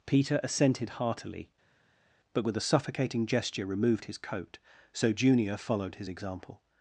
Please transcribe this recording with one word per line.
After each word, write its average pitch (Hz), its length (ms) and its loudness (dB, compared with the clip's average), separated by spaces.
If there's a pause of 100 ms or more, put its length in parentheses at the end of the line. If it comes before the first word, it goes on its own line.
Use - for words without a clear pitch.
Peter 139 360 4
assented 131 540 0
heartily, 98 520 -6 (840)
but 120 120 0
with 107 120 0
a 107 60 0
suffocating 131 640 0
gesture 110 400 -2
removed 107 400 2
his - 120 -12
coat, - 400 -10 (340)
so 113 200 2
Junior 107 460 4
followed 98 380 -2
his 95 140 -8
example. 92 540 -10 (180)